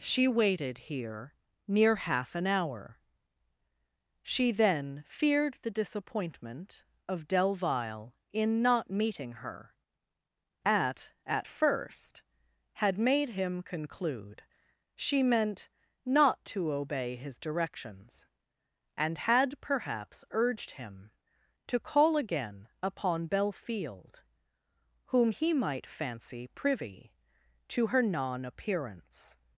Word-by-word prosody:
She 255 0 +5
waited 190 - +1
here 120 -2 -7 0.3
near 215 +1 +4
half 125 +1 0
an 175 +2 -1
hour. 170 - -1 1.3
She 250 -2 +3
then 150 -10 +2
feared 290 - +2
the 230 - -3
disappointment 195 - -6 0.2
of 175 -5 -5
Delvile 140 - 0 0.2
in 220 +2 +2
not 245 -2 +4
meeting 195 - -2
her 115 - -12 0.9
at - - +1
at - - -1
first, - - -1 0.5
had 195 -2 +1
made 265 +4 +3
him 185 -3 -2
conclude 150 - -7 0.5
she 280 -1 +2
meant 220 -6 +2 0.4
not 280 +1 +5
to 175 -7 -2
obey 135 -3 -3
his 130 0 -10
directions, 130 - -6 0.7
and 155 +2 0
had 255 - +3
perhaps 245 - -4
urged 235 +1 +1
him 105 -5 -13 0.6
to 245 - +1
call 300 +6 +4
again 125 - -3
upon 180 -3 -1
Belfield, 200 - -3 0.8
whom 240 -3 +4
he 320 +8 +1
might 195 - -1
fancy 120 -3 -7
privy 220 - -3 0.5
to 235 -2 +1
her 255 +2 +4
non 130 - -1
appearance. 125 - -6
185 Hz, 105 wpm, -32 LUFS, -, 1.3 s, She